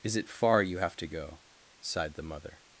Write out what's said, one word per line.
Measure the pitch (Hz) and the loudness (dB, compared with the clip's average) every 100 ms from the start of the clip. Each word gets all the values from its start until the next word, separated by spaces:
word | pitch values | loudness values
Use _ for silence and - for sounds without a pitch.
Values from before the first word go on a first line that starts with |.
"Is | 127 | 0
it | 110 - | -2 -2
far | - 117 110 | 2 6 6
you | 95 90 | 4 0
have | 87 - | -2 -2
to | 80 | -8
go?" | 80 73 80 - - - - | -6 -8 -12 -20 -20 -20 -12
sighed | - 92 78 | -6 -2 -4
the | 76 | -6
mother. | 78 76 78 - - - | -10 -10 -12 -18 -20 -20